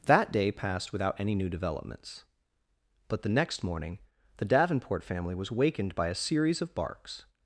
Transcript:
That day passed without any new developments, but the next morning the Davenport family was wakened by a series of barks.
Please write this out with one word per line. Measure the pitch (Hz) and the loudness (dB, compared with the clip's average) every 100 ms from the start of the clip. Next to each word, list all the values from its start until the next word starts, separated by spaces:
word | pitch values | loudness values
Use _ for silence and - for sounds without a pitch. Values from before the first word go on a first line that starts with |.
That | - 160 - | 6 4 4
day | 110 101 | 2 0
passed | - 101 92 - | 0 -2 -2 -4
without | 98 95 - | -2 -2 0
any | 101 | 0
new | 101 92 | 0 -2
developments, | 82 87 73 - - - - - _ _ _ _ _ _ _ _ | -2 -4 -4 -8 -14 -14 -18 -20 _ _ _ _ _ _ _ _
but | 107 | -4
the | 107 | 2
next | 117 170 - | 2 2 -2
morning | 92 82 78 87 - _ _ - | -4 -4 -6 -10 -16 _ _ -8
the | |
Davenport | 101 131 175 139 - 90 | 4 4 6 2 0 -4
family | - 90 87 | -2 -4 -2
was | 90 95 | -4 -4
wakened | 113 147 151 98 | 2 2 2 -2
by | - 85 | 0 0
a | |
series | 87 - 151 156 165 | 0 0 2 2 0
of | 170 | -4
barks. | - - - - - - _ | -4 -4 -6 -16 -18 -18 _